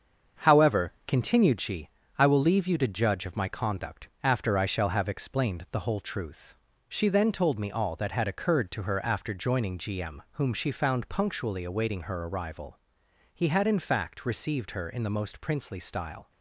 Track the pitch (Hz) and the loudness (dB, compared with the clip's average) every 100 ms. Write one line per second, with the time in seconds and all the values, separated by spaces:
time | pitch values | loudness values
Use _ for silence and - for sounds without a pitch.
0 | _ _ _ - - 151 151 104 87 _ | _ _ _ 2 8 8 8 4 0 _
1 | - 131 - 240 190 110 - 90 76 _ | 0 0 4 4 6 4 -2 -6 -8 _
2 | _ - 143 143 151 196 180 160 123 92 | _ 2 4 6 4 2 0 0 0 2
3 | 113 95 92 107 95 - 110 98 78 - | 0 0 -4 -4 -4 -2 -2 -2 -6 -12
4 | - _ 135 123 - 98 95 - 101 104 | -20 _ 0 0 2 2 2 0 0 0
5 | 98 95 - 135 123 87 87 107 117 104 | -2 -4 -4 -2 -2 -4 -6 -4 -2 -4
6 | - 107 80 - - - _ _ _ - | -4 -6 -8 -12 -20 -20 _ _ _ 0
7 | 208 196 220 - 175 104 101 113 98 80 | 2 4 2 2 0 0 -4 -2 -4 -2
8 | 104 - 104 - - 156 98 - 98 98 | -4 -2 -2 -2 2 2 2 -4 -2 -2
9 | 117 104 - 98 127 127 104 90 - 95 | -2 -4 -4 -4 0 0 0 -4 -4 -4
10 | 82 76 - - 135 113 147 - 139 127 | -6 -10 -16 -4 -2 0 -2 0 0 0
11 | 107 - 208 - 117 92 87 98 110 98 | -2 -2 -2 -2 -4 -4 -4 -2 -2 -2
12 | 85 90 85 92 85 - 71 - _ _ | -4 -4 -4 -4 -6 -8 -12 -14 _ _
13 | _ _ _ _ 170 175 202 202 - 120 | _ _ _ _ 0 2 2 0 0 -2
14 | 82 - 127 113 - 147 104 98 85 120 | -2 -6 -2 -2 -2 -2 -4 -6 -6 -4
15 | 107 104 104 - - 147 - 92 - 95 | -2 -2 -4 -6 -4 -4 -4 -8 -6 -6
16 | 82 98 - _ | -6 -12 -18 _